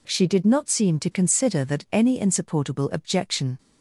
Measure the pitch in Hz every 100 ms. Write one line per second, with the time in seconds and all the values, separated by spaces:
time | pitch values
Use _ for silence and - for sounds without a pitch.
0 | - - 180 196 202 269 302 - 202 156
1 | 175 - 180 - 262 156 135 147 - 208
2 | 240 254 202 180 - 156 139 139 139 170
3 | - 185 180 - 131 127 _ _